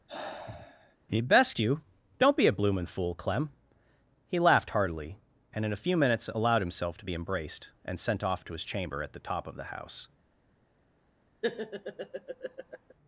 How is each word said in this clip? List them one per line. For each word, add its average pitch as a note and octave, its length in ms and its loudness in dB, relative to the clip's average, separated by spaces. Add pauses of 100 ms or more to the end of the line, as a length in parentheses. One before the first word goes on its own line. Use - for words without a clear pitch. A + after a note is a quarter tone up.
(1120)
'He A2 100 0
best G3+ 380 6
you? A#2+ 220 2 (400)
Don't C#4+ 160 6
be A#3+ 100 6
a B2+ 60 6
bloomin' F#2+ 340 2
fool, F2 300 -2
Clem!' B2+ 340 -2 (760)
He F3 100 -2
laughed E3 320 6
heartily, E2+ 480 -2 (340)
and A2 120 -2
in G#2+ 80 0
a G2+ 40 -2
few F3+ 200 0
minutes B2+ 320 2
allowed A2+ 340 2
himself F2 360 -2
to - 60 -18
be F2+ 100 -4
embraced F2 560 -4 (140)
and F2+ 140 -4
sent G#2+ 240 0
off F#2 220 -2
to - 80 -10
his D#2+ 100 -6
chamber D2+ 400 -4
at C#2+ 100 -8
the - 60 -12
top F2 300 -6
of C#2 80 -12
the C#2 80 -8
house. - 440 -10 (3000)